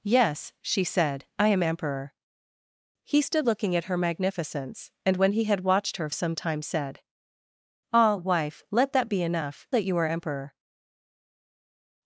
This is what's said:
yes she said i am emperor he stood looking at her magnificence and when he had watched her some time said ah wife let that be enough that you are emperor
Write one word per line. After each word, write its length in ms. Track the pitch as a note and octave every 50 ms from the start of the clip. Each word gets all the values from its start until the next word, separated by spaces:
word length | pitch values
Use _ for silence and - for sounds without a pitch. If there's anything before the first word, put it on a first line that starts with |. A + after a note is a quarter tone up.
| _
yes 500 | G3+ A3+ B3+ A3+ D#3+ D3 - - - _ _
she 220 | - - - G3+ F3+
said 420 | - - F#3 D#3+ D3 C#3 C#3 - _ _
i 100 | - G3+ G#3+
am 140 | G#3 F#3 F3
emperor 500 | E3 E3 - E3 D3 C#3 C3+ C3+ C#3+ _ _ _ _ _ _ _ _ _ _ _ _ _ _ _ _ _ _ _
he 180 | - - D4
stood 260 | C#4+ - - D#4 C4+
looking 300 | A#3+ G#3+ - - F#3+ F3
at 100 | E3+ E3+
her 120 | - F#3
magnificence 960 | F3 F3+ E3+ E3 - F#3 F#3+ - - D#3 - - D3 C3+ C3 - - - - _ _ _
and 120 | F#3+ F#3+
when 160 | F3+ F#3+ G3 G#3
he 120 | A3 A3
had 160 | G#3 G#3 F3+
watched 360 | F3+ F#3 F#3 G3+ - - -
her 120 | - E3 D3+
some 240 | - - F3+ E3 E3
time 280 | - - E3+ D#3 D3+
said 380 | D3+ - - D#3 C#3+ C3+ C#3 - _ _ _ _ _ _ _ _ _ _ _ _ _ _ _ _ _ _
ah 240 | - A#3 A#3 G#3+ G#3
wife 480 | F#3 E3 F#3 F3+ E3 D3+ D3+ - - _ _
let 220 | - A3+ C4+ C4+
that 160 | - C4 B3 -
be 140 | G#3 F#3
enough 460 | F3 E3 E3+ E3+ D3+ C#3+ C#3+ - - _
that 140 | - A#3 E3+
you 120 | F#3+ F3+
are 100 | E3+ E3
emperor 480 | D#3 E3 E3 - E3 C#3+ C#3 C3+ C#3+ _ _ _ _ _ _ _ _ _ _ _ _ _ _ _ _ _ _ _ _ _ _ _ _ _ _ _ _ _ _ _